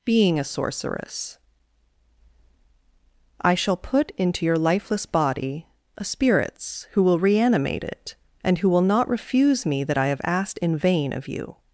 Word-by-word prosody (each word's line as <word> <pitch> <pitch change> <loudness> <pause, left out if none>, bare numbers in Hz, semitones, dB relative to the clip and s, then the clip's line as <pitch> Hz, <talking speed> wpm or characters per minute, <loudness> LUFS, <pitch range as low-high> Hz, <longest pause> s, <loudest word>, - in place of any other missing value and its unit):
Being 210 -9 +4
a - - -2
sorceress, 140 +1 -6 2.0
I 180 0 +4
shall 180 +1 0
put 275 - 0
into 180 -2 -1
your 165 0 +3
lifeless 190 +6 0
body 145 0 -2 0.3
a 205 - -7
spirits 255 +6 -1
who 195 -3 +3
will 180 -2 +4
reanimate 215 +5 +2
it, - - -10 0.3
and 185 -1 +2
who 195 - +3
will 180 0 +4
not 210 +7 +3
refuse 255 +1 +2
me 140 -2 -1
that 145 0 -1
I 135 0 +2
have 140 -1 -2
asked 185 +3 -2
in 165 -3 0
vain 155 -6 +1
of 130 +2 -8
you. - - -8
180 Hz, 155 wpm, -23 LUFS, 155-210 Hz, 2.0 s, Being